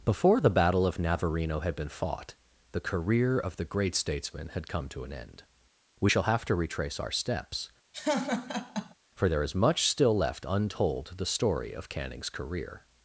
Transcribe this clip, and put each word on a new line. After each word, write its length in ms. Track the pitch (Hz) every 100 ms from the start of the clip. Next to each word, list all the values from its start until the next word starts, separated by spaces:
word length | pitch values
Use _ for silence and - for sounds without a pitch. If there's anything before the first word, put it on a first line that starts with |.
Before 380 | - 101 185 240
the 80 | 139
battle 380 | 92 87 92 92
of 100 | -
Navarino 640 | 82 85 85 80 80 78
had 160 | 85
been 140 | 78 76
fought, 440 | - 82 - - - _ _ _
the 80 | 90
career 580 | - 90 85 117 127 131
of 200 | 92 -
the 80 |
great 280 | 85 101 98
statesman 560 | - - 73 - - 80
had 180 | 92 78
come 220 | 85 71
to 140 | -
an 100 | 65
end. 300 | 67 52 50 - _ _ _ _ _
We 100 | 101
shall 160 | 104
have 220 | 98 113
to 100 | -
retrace 460 | 92 80 - 73 -
our 100 | 55
steps, 640 | - - 120 - - - _ _ - - 277 262 240 - 226 - - - - _
for 140 | - 95
there 160 | 76
is 100 | 73
much 300 | 92 120 170
still 320 | - - 127
left 300 | 107 76 - 69
untold 680 | 98 104 - 92 65 - 90
the 80 |
story 480 | 92 - 117 73 58
of 160 | 50 -
Canning's 400 | - 67 62 -
career. 560 | - 67 87 - - _ _